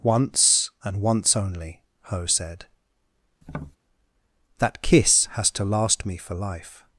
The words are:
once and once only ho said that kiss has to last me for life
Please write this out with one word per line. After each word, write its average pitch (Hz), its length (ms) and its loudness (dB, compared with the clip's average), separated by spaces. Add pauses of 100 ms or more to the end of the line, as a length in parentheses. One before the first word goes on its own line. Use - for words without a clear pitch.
once - 680 2 (120)
and 98 140 -4
once 107 400 2
only 87 460 -6 (220)
ho 90 200 -6
said 85 400 -4 (1900)
that - 240 -2
kiss - 520 4
has - 180 -2
to - 120 -6
last 107 400 0
me 95 120 -6
for - 180 -12
life 90 500 -10 (140)